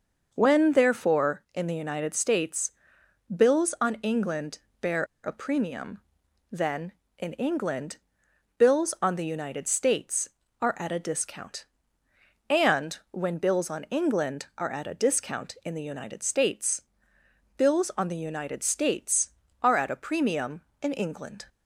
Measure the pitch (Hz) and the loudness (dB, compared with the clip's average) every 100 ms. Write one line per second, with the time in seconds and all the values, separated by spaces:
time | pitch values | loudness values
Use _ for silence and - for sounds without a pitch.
0 | _ _ _ - 240 302 311 285 247 247 | _ _ _ 2 6 6 6 6 4 4
1 | 175 156 143 147 _ - 175 160 151 151 | 2 4 2 0 _ -6 -4 -4 -4 -4
2 | 151 - - 208 160 - - _ _ _ | -2 -2 2 2 0 -4 -8 _ _ _
3 | _ _ _ 175 226 294 339 - 233 220 | _ _ _ 4 6 6 2 0 -2 -2
4 | 220 233 180 156 151 - _ _ 175 170 | -2 0 0 -2 -6 -12 _ _ -2 -2
5 | - _ - - - 285 185 113 76 202 | -2 _ -10 -8 -2 0 0 -4 -10 -14
6 | _ _ _ _ _ 175 156 143 170 _ | _ _ _ _ _ -2 -2 -2 -8 _
7 | _ _ 175 - 269 339 185 135 151 - | _ _ -10 -4 -2 0 -2 -4 -8 -14
8 | _ _ _ _ _ _ 240 285 330 - | _ _ _ _ _ _ 6 6 0 0
9 | 185 175 165 156 147 147 - - 262 214 | 0 0 -4 -4 -6 -8 -2 0 2 0
10 | - - - _ _ _ - - 170 170 | -2 -6 -6 _ _ _ -2 -2 -4 -4
11 | 170 156 - - - - - _ _ _ | -2 -4 -6 -10 -14 -14 -18 _ _ _
12 | _ _ _ _ _ 302 294 147 156 - | _ _ _ _ _ 2 4 2 -2 -12
13 | _ 185 180 170 180 185 175 156 - 277 | _ -4 -4 0 2 2 0 -8 -4 -2
14 | 339 196 139 139 - - - 143 151 - | 2 2 -2 -6 -12 -8 -6 -6 -8 0
15 | 247 269 - 127 - - 170 160 147 139 | 2 2 -4 -10 -10 -12 -10 -8 -8 -10
16 | 110 - - - 233 - - - _ _ | -12 -8 -4 2 0 0 -4 -4 _ _
17 | _ _ _ _ _ - 269 320 359 - | _ _ _ _ _ 2 4 4 0 -2
18 | 180 165 160 156 143 - - - 294 160 | -4 -4 -6 -8 -8 -4 -4 0 0 0
19 | - - - _ _ _ 240 208 135 127 | -2 -2 -2 _ _ _ 2 2 0 -4
20 | - 320 254 156 127 156 _ _ 285 269 | -4 0 2 0 -4 -8 _ _ -4 -2
21 | 175 156 151 - - _ | -4 -4 -12 -14 -20 _